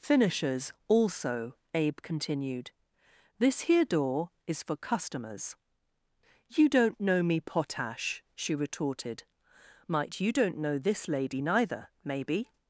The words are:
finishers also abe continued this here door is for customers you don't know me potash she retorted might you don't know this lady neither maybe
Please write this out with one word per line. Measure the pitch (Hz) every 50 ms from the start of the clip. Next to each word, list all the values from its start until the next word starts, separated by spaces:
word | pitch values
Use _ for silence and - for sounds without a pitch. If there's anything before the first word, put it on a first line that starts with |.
finishers | - - 294 269 240 180 - - - 139 131 127 135 - - _ _
also | - 214 233 226 196 - - - 135 123 117 113 120 - _ _ _ -
abe | 165 156 151 147 -
continued | - - 165 151 - - 151 139 139 135 127 123 123 - _ _ _ _ _ _ _ _ _ _ _ _ _
this | _ 233 269 254 -
here | - - 339 339 320
door | - 180 156 139 131 127 147 170 170 _ _ _
is | - 160 - -
for | - 156
customers | - - - 240 196 - - - 131 113 110 107 98 - - - _ _ _ _ _ _ _ _ _ _ _ _ _ _ _ _ _ _ _
you | - - 302 277
don't | - 254 233 226 - _
know | 202 196 185 180
me | 175 170 170 160
potash | - - - 170 - - - - 127 113 117 - - - - - _ _ _
she | - - - 160
retorted | 143 147 - - - 160 139 131 - - 120 113 - - _ _ _ _ _ _ - - - - - _ -
might | 170 151 147 - - -
you | 180 214
don't | 247 294 233 185 -
know | 151 151 147 147 139
this | 135 190 214 - - -
lady | 151 135 135 131 131 135
neither | 139 156 185 233 240 180 127 107 - _ _ _ _
maybe | 143 139 139 131 - 147 127 120 _ _ _ _